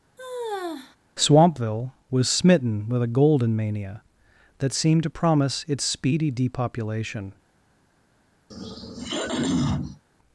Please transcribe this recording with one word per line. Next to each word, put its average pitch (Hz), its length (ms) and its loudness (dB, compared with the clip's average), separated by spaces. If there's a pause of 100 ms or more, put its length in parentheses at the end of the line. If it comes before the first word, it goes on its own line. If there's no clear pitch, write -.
(1160)
Swampville 127 760 4 (180)
was 127 180 2
smitten 123 580 4
with 123 140 0
a 120 60 0
golden 123 480 2
mania, 104 460 -4 (580)
that 135 120 -2
seemed 160 300 2
to 151 80 -4
promise 147 580 0
its 143 160 -4
speedy - 480 0
depopulation. 113 1000 -4 (3000)